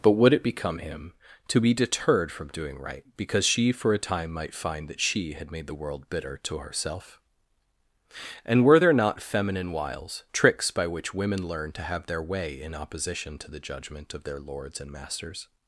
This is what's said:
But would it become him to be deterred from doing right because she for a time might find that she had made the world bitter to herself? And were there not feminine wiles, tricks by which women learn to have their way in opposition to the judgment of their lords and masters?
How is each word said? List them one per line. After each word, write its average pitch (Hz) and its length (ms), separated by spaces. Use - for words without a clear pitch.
But 110 100
would 117 220
it 147 100
become 87 360
him 80 340
to 123 140
be 117 120
deterred 117 580
from - 160
doing 69 320
right 67 240
because 101 280
she 120 260
for 117 220
a 101 60
time 85 320
might 80 240
find 76 320
that - 120
she 82 340
had 76 180
made 82 160
the 76 80
world 73 340
bitter 71 340
to 82 160
herself? - 600
And 120 200
were 151 140
there 170 160
not 110 280
feminine 95 500
wiles, 71 520
tricks - 380
by 90 160
which 85 260
women 98 340
learn 78 260
to - 100
have 87 240
their 82 160
way 80 360
in 78 140
opposition 78 680
to - 120
the 73 80
judgment 71 560
of 71 80
their 71 160
lords 69 420
and 71 100
masters? 71 580